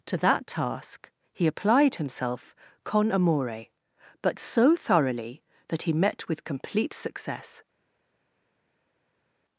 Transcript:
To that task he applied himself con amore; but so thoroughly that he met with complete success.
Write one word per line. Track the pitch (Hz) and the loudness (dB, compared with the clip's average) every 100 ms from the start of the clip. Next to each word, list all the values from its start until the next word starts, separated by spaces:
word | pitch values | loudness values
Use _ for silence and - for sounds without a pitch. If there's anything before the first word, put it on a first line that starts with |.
To | - 175 | -4 0
that | 185 277 254 | 2 2 -2
task | - 127 127 - - - _ _ | -4 -2 -4 -10 -20 -20 _ _
he | - 165 | 0 0
applied | - 202 247 294 | 2 2 4 4
himself | - 143 - 123 123 - _ - _ | 2 -6 -4 -4 -6 -10 _ -20 _
con | - 214 214 | -2 0 2
amore; | 196 175 151 127 113 113 _ _ _ - _ | 2 4 2 0 -6 -14 _ _ _ -20 _
but | - - | -4 -4
so | - - 254 339 | -2 4 4 4
thoroughly | - 180 135 120 113 135 _ _ - | 4 2 4 -2 -8 -12 _ _ -6
that | 160 | -4
he | - | 0
met | 156 185 - - | 2 2 0 -6
with | 160 | -6
complete | - 139 - 202 226 | -4 -8 -2 -2 -2
success. | - 226 - - 120 - - _ _ _ _ _ _ _ _ _ _ _ _ _ _ _ _ _ _ _ | -6 -10 -10 -10 -10 -12 -18 _ _ _ _ _ _ _ _ _ _ _ _ _ _ _ _ _ _ _